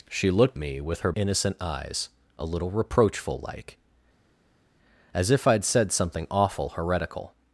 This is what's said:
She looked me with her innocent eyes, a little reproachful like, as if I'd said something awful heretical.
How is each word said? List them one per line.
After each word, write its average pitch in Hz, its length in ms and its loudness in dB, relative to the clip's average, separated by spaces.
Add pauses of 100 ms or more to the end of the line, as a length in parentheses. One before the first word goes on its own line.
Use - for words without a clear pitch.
She - 220 0
looked 110 280 2
me 71 240 -6
with 80 200 -4
her 92 140 0
innocent 98 440 0
eyes, 76 500 -8 (280)
a 73 80 -6
little 85 240 -4
reproachful 101 720 2
like, - 360 -14 (1400)
as 95 160 0
if 135 160 4
I'd 110 180 4
said 110 280 2
something 85 380 -2
awful 95 400 0
heretical. 85 640 -4 (200)